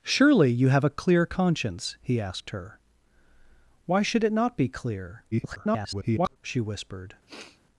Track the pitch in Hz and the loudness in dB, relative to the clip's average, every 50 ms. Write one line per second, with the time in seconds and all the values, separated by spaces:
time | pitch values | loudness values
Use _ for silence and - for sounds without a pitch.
0 | _ - - - 262 294 294 214 147 123 120 120 131 131 135 139 131 147 - - | _ -4 2 4 6 6 8 6 6 4 4 4 4 4 4 4 2 0 -2 -2
1 | - 185 175 175 170 - - - 185 180 160 - - 110 85 87 - - - _ | 2 2 4 4 2 0 0 0 2 2 2 0 -2 -6 -6 -8 -10 -12 -12 _
2 | - - 123 117 104 95 - - _ - - 98 87 104 - _ _ _ _ _ | -4 -2 -2 -2 -2 -6 -8 -10 _ -10 -12 -12 -12 -14 -18 _ _ _ _ _
3 | _ _ _ _ _ _ _ _ - - - _ _ _ _ _ _ - 175 202 | _ _ _ _ _ _ _ _ -20 -20 -20 _ _ _ _ _ _ 0 0 0
4 | 208 - - 226 220 214 220 220 240 247 - - 139 - - - - 120 107 95 | 2 2 0 0 0 2 2 0 0 -2 0 -2 -2 -2 -2 -8 -8 -6 -6 -6
5 | 92 85 98 - _ _ 110 113 - - - - - 214 220 156 101 - 95 98 | -10 -14 -16 -20 _ _ -4 -4 -4 -6 -14 -6 -4 -2 -2 -2 -4 -6 -6 -4
6 | - 113 113 107 175 - _ _ - - - 131 110 104 104 - - _ 98 95 | -2 0 0 0 0 -2 _ _ -14 -8 -6 -6 -6 -6 -8 -10 -10 _ -14 -14
7 | 90 - - _ _ _ - - - - _ _ _ _ _ | -14 -16 -20 _ _ _ -20 -18 -18 -20 _ _ _ _ _